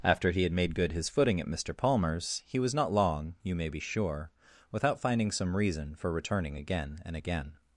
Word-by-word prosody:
After 90 - +5
he 95 +1 +2
had 90 - +2
made 90 -1 +1
good 85 -1 +1
his 85 -1 -1
footing 120 -5 +4
at - - -4
Mister - - -4
Palmer's, 85 +1 +1
he - - -3
was 125 0 +2
not 150 -1 +2
long, 85 -5 +2
you 95 - -2
may 85 -2 -2
be 75 0 -7
sure, 80 -4 -3 0.4
without - - +2
finding 115 -4 +2
some 95 -2 0
reason 80 -8 0
for 85 +3 -3
returning 80 -2 -2
again 75 0 -4
and 80 -2 -7
again. 75 -2 -5
85 Hz, 210 wpm, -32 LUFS, 80-95 Hz, 0.4 s, After